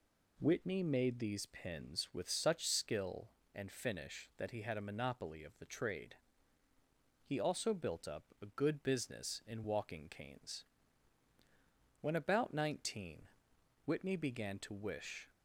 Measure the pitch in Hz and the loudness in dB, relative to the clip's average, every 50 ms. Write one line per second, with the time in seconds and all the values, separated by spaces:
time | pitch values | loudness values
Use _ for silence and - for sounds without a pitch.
0 | _ _ _ _ _ _ _ - 127 139 175 - - 175 190 190 180 160 139 127 | _ _ _ _ _ _ _ 2 6 6 6 6 4 0 0 2 2 4 4 6
1 | 127 127 123 120 120 104 104 98 - - - - - 92 85 76 62 64 80 87 | 4 4 2 2 0 0 0 -2 -4 -6 -10 -8 -6 -4 -4 -4 -6 -4 -4 -4
2 | - - - 85 90 - - - - 156 165 - - - - - - - 120 104 | -4 -2 -4 -6 -2 -2 -2 2 4 2 2 2 0 2 2 0 2 2 0 2
3 | 95 92 95 - - - - _ _ _ - 98 101 92 - - - 127 101 82 | 2 0 -4 -6 -8 -12 -18 _ _ _ -8 -8 -8 -8 -8 -2 -2 -2 -2 -2
4 | 71 69 - - - - _ - 98 101 - 117 101 117 110 104 101 104 104 107 | -6 -8 -10 -12 -12 -14 _ -4 -4 -4 -4 -4 -4 -2 -2 -2 -2 -4 -2 0
5 | 123 127 123 - 95 80 78 78 76 73 - _ - - - - 127 110 92 73 | 0 0 0 -2 -6 -6 -6 -8 -10 -12 -12 _ -14 -12 -4 -2 0 0 0 -2
6 | 58 58 - - _ _ _ _ _ _ _ _ _ _ _ _ _ _ _ _ | -6 -10 -16 -20 _ _ _ _ _ _ _ _ _ _ _ _ _ _ _ _
7 | _ _ _ _ - - 143 113 98 170 180 - - 226 214 175 - 110 82 82 | _ _ _ _ -2 0 2 4 4 4 2 4 2 2 2 2 2 0 0 0
8 | - - 73 78 - _ - _ 107 101 - - 139 151 151 143 _ 143 135 123 | -4 -6 -6 -6 -8 _ -16 _ -14 -10 0 4 4 4 4 4 _ 2 2 2
9 | - - - 57 - - - - - 107 113 113 110 107 104 104 101 - 90 78 | 0 -4 -6 -6 -6 -6 -6 -6 -6 -6 -6 -4 0 2 2 2 2 -2 -8 -10
10 | 71 - - - 71 69 69 - - - - - - _ _ _ _ _ _ _ | -10 -12 -12 -12 -12 -12 -12 -14 -12 -10 -10 -10 -12 _ _ _ _ _ _ _
11 | _ _ _ _ _ _ _ - - _ - - - _ _ _ _ _ _ _ | _ _ _ _ _ _ _ -20 -20 _ -20 -20 -20 _ _ _ _ _ _ _
12 | - 143 160 - 143 - 190 220 - - - 151 151 151 143 - - - - 110 | 0 2 2 2 4 6 6 6 4 4 2 2 2 2 0 -2 -4 -4 -4 -4
13 | 95 82 76 80 82 - - _ _ _ - _ _ _ _ _ _ - 165 - | -8 -8 -10 -12 -16 -20 -20 _ _ _ -20 _ _ _ _ _ _ 2 2 2
14 | - 185 190 170 156 139 120 120 107 98 101 101 - - 104 98 104 101 82 71 | 2 0 0 2 0 0 0 0 -2 -2 -2 -4 -6 -8 -8 -4 -2 -2 -2 -2
15 | - - - - - - _ _ | -6 -8 -8 -8 -10 -14 _ _